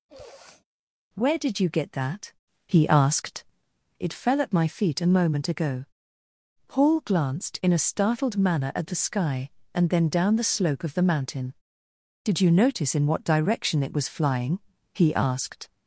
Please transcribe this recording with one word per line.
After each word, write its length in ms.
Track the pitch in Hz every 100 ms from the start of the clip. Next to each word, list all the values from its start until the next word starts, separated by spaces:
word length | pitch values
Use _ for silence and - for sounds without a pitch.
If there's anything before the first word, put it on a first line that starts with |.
| _ 269 480 - - _ _ _ _ _ _
"Where 240 | - 247 320
did 220 | 277 202
you 80 | 180
get 240 | 165 143
that?" 400 | - 131 196 - _ _ _ _
he 220 | 170 151
asked. 560 | 151 139 - - - - _ _ _ _ _
"It 140 | 175
fell 280 | - 240 285
at 120 | 262
my 140 | 175 165
feet 340 | - 190 139
a 60 | 170
moment 420 | 185 175 147 143
ago." 360 | 160 151 127 135 _ _ _ _ _ _ _ _
Paul 320 | 262 285 320
glanced 580 | - 185 139 143 - -
in 100 | 180
a 60 | 170
startled 600 | - - 202 240 262 202
manner 340 | 190 160 135
at 120 | - 165
the 80 |
sky, 560 | 180 - 214 160 131 135 - -
and 160 | - 170
then 180 | 175 160
down 280 | 170 190 220
the 80 |
slope 400 | 233 - 175 139
of 100 | 156
the 80 | 180
mountain. 520 | 180 156 131 135 127 - _ _ _ _ _ _
"Did 160 | - 175
you 100 | 180
notice 440 | 170 254 - 139
in 120 | 151 147
what 180 | 160
direction 580 | - 156 160 226 - 151
it 100 | 139
was 160 | 147 -
flying?" 520 | - 147 127 123 180 _ _ _
he 220 | - 160
asked. 540 | 95 131 127 - - - _